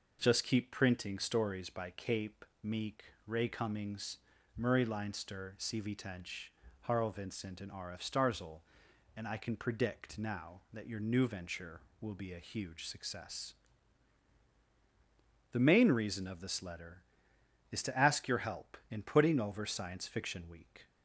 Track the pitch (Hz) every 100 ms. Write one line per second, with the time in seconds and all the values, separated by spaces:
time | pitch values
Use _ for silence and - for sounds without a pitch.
0 | _ _ 123 117 - 123 - - 131 120
1 | 101 98 - 113 104 95 90 - 90 -
2 | - 113 107 _ - _ 104 110 107 -
3 | - _ - 113 117 - 113 107 101 101
4 | - - _ _ _ - 120 127 117 104
5 | 104 101 - 98 95 95 - 110 104 101
6 | 101 90 90 - - _ - - - 117
7 | 110 98 98 - 95 92 98 98 90 90
8 | - 139 131 107 85 80 _ - - _
9 | _ - 110 107 - 110 - 113 113 -
10 | - - 110 95 80 92 _ 117 101 110
11 | 110 123 127 101 85 - 90 80 - _
12 | 107 95 95 87 - 113 90 80 - -
13 | - 87 80 - - - _ _ _ _
14 | _ _ _ _ _ _ _ _ _ _
15 | _ _ _ _ _ 120 131 202 240 117
16 | 107 95 92 90 92 - 92 85 85 87
17 | _ _ _ _ _ _ _ 110 - 127
18 | 143 147 - 117 113 85 - - _ 110
19 | - 151 156 147 104 101 104 - 90 92
20 | - 113 - 92 85 85 - - - _